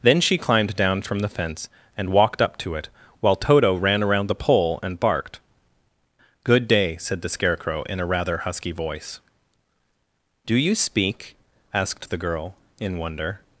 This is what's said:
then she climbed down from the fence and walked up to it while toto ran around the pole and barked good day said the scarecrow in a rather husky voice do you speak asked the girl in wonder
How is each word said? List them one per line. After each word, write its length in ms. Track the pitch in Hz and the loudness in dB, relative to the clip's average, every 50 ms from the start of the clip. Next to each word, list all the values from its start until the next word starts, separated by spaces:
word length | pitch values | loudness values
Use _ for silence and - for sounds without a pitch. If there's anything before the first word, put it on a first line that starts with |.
then 200 | - 120 143 175 | 6 6 4 6
she 160 | - - 190 | 4 2 0
climbed 380 | 165 - - 117 110 107 101 101 | 0 2 2 2 2 2 0 0
down 260 | 101 98 95 95 95 | 0 2 2 2 0
from 180 | 98 - 101 101 | -2 -4 -4 -4
the 100 | 101 104 | -4 -4
fence 400 | - - 87 80 80 - - - _ _ _ _ _ | -4 -6 -6 -6 -6 -10 -14 -16 _ _ _ _ _
and 120 | - 95 92 | -8 -4 2
walked 320 | 92 101 104 107 - - | 4 6 4 4 4 0
up 160 | 117 - - | -2 -2 -2
to 180 | - - 92 82 | -8 -8 -6 -6
it 140 | 78 - - _ _ - - _ _ | -8 -8 -12 _ _ -20 -20 _ _
while 160 | - 104 95 | 2 2 2
toto 400 | - - - 147 147 120 98 92 | 2 4 4 6 6 6 4 2
ran 260 | 90 92 98 101 104 | 2 2 2 2 2
around 260 | 104 101 101 101 101 | 2 2 2 0 0
the 80 | 101 104 | -2 -4
pole 440 | - - - 139 104 85 82 82 - | -2 2 4 4 4 4 0 -2 -4
and 180 | - 95 92 87 | -6 -8 -4 0
barked 400 | - 110 87 69 - - - - _ _ _ _ _ _ _ _ _ _ _ _ _ _ _ _ _ _ _ _ _ | 0 0 0 0 -4 -8 -20 -20 _ _ _ _ _ _ _ _ _ _ _ _ _ _ _ _ _ _ _ _ _
good 240 | - 120 123 120 | 4 4 4 4
day 300 | 107 113 104 98 85 82 | 4 2 4 4 0 -4
said 240 | 82 - - 101 85 | -8 -6 -6 -6 -6
the 80 | - 85 | -6 -8
scarecrow 540 | - - 101 90 85 - - 82 78 78 - | -6 -2 0 0 0 0 -4 -6 -6 -6 -6
in 160 | - 95 92 | -6 -6 -4
a 60 | 87 | -2
rather 320 | 87 90 87 87 87 85 | -2 -2 -2 -2 -2 -4
husky 340 | 82 - 90 85 - - 87 | -4 -4 -6 -8 -6 -8 -8
voice 480 | 82 82 80 80 78 78 - - - - _ _ _ _ _ _ _ _ _ _ _ _ _ _ _ _ _ _ _ _ _ _ _ _ _ | -6 -6 -6 -6 -6 -8 -12 -16 -18 -18 _ _ _ _ _ _ _ _ _ _ _ _ _ _ _ _ _ _ _ _ _ _ _ _ _
do 80 | - 113 | 0 0
you 180 | 123 147 180 220 | 2 2 2 0
speak 640 | 214 - - _ 113 98 92 110 _ - - _ _ _ _ _ _ _ _ | 0 -2 -2 _ 0 0 0 -2 _ -14 -20 _ _ _ _ _ _ _ _
asked 380 | - 101 95 - - - - - | -2 -2 -2 -2 -6 -12 -8 -8
the 80 | - | -8
girl 400 | 85 92 85 85 80 80 90 - _ _ _ _ _ | -4 -4 -4 -4 -4 -6 -10 -14 _ _ _ _ _
in 180 | 110 98 92 | -6 -6 -6
wonder 440 | 85 82 82 80 78 78 82 98 - _ _ _ _ | -4 -6 -6 -6 -6 -6 -6 -6 -10 _ _ _ _